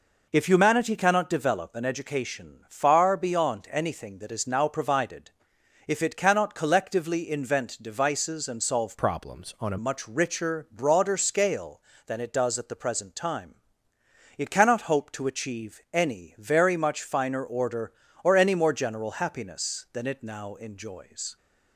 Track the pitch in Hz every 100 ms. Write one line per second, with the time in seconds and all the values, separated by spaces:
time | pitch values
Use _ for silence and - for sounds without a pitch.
0 | _ _ _ 151 165 185 208 233 226 214
1 | 180 180 180 160 131 98 85 117 127 131
2 | - 143 117 - 82 67 _ - 147 160
3 | 185 190 180 175 156 104 - 147 165 -
4 | 107 95 104 113 - 127 151 156 147 139
5 | 117 80 - _ _ _ _ _ - 151
6 | 160 - 185 208 208 - 156 180 190 190
7 | 160 170 160 147 127 143 117 - 110 107
8 | 143 143 - 160 139 113 - 123 113 -
9 | 110 82 67 64 - - 107 98 120 135
10 | - 117 170 - 165 160 - 98 139 170
11 | 196 190 - - 202 123 82 71 _ _
12 | - 113 120 135 123 120 - 117 127 113
13 | 98 - 170 139 85 _ _ _ _ _
14 | _ _ _ - 147 185 220 226 - 147
15 | - - 131 - 139 117 107 - _ 170
16 | 170 101 85 - 107 156 180 175 156 143
17 | - 143 131 131 135 120 120 117 110 _
18 | _ - 170 190 190 185 160 135 123 110
19 | 110 - 123 - 98 78 - - - 120
20 | 127 135 110 104 104 101 113 101 107 90
21 | - - - - _ _ _